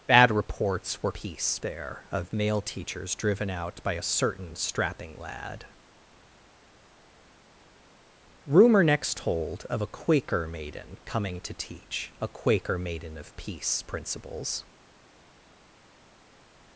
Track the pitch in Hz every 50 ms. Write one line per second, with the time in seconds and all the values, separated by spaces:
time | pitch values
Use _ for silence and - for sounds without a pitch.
0 | _ - 127 123 123 120 107 107 98 - - - 110 98 95 90 - - - -
1 | - 101 - - - 98 80 - - - - - - 101 78 82 76 65 - -
2 | - - - 98 90 - - 107 107 107 107 104 101 - - 98 85 - - 90
3 | 90 92 - - - 104 101 95 107 98 92 87 87 87 - - - 104 87 87
4 | - - - - 143 113 - - 95 82 82 - - - - - 98 85 90 -
5 | 82 80 80 - 82 82 - - - - - - - - - - - - - -
6 | - - - - - - - - - - - - - - - - - - - -
7 | - - - - - - - - - - - - - - - - - - - -
8 | - - - - - - - - - 143 139 175 226 247 220 202 175 156 147 147
9 | - - - - - 104 90 82 82 - - - - - - 113 104 - - -
10 | - - 160 139 - - 113 87 82 82 82 78 76 73 - - - - 101 -
11 | - - - 113 101 92 90 90 - - 90 - - - 87 82 - - - -
12 | - - - - 110 - - - - 131 110 98 - - 95 87 90 87 85 80
13 | 80 80 78 78 76 - - - - - 90 - - - - - - - - 82
14 | 78 - - - - 76 73 78 - - - - - - - - - - - -
15 | - - - - - - - - - - - - - - - - - - - -
16 | - - - - - - - - - - - - - - -